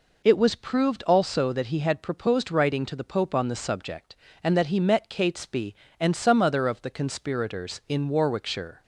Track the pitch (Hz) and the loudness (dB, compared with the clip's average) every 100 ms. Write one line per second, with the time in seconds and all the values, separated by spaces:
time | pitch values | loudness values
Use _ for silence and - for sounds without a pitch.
0 | _ _ 214 185 226 - - 254 269 233 | _ _ 4 6 4 0 -4 0 0 0
1 | - 185 185 - 131 127 117 156 156 156 | 4 4 4 -2 0 -2 -2 -2 -2 -2
2 | - 165 233 254 - 160 147 139 135 135 | -4 -4 0 0 0 0 2 0 -6 -8
3 | 127 190 190 131 123 120 - 98 - 78 | -4 -4 0 0 -2 -4 -4 -6 -6 -14
4 | _ - - - 165 175 156 196 185 214 | _ -20 -20 -6 0 2 2 0 2 2
5 | _ - 180 - - 131 104 - _ _ | _ -2 -2 -2 -8 -6 -6 -12 _ _
6 | 165 175 233 233 170 139 127 117 131 - | -2 2 4 4 4 2 -2 -4 -10 -6
7 | 139 - 143 127 110 95 90 - - 143 | -6 -6 -6 -4 -4 -6 -10 -14 -6 -4
8 | 143 147 151 113 - - 82 - | 0 0 0 -2 -6 -8 -10 -14